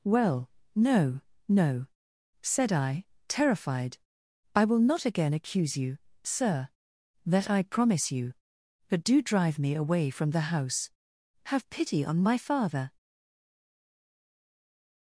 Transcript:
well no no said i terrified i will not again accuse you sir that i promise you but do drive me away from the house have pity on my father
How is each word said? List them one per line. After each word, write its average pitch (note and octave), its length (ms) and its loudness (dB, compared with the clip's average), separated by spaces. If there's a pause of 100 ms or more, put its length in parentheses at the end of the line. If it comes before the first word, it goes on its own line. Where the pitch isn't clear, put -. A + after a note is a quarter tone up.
well G3 460 0 (240)
no G3+ 480 2 (260)
no D3 380 2 (560)
said A#3+ 320 0
i C#3 320 -2 (220)
terrified D3 720 -2 (580)
i G#3 100 6
will A3+ 140 2
not C4+ 260 2
again E3 280 0
accuse D#3 440 -2
you C3+ 220 -6 (240)
sir D#3 460 -2 (560)
that F#3+ 240 0
i G3 140 2
promise A3+ 480 0
you B2+ 220 -6 (560)
but E3+ 140 -2
do C4+ 180 4
drive F3 380 0
me C#3+ 160 0
away D#3 340 0
from D3+ 220 -2
the E3 100 0 (140)
house C3 340 -4 (580)
have C#4 220 -4
pity F3+ 360 -2
on E3+ 180 0
my A#3 140 2
father E3+ 540 -4 (2250)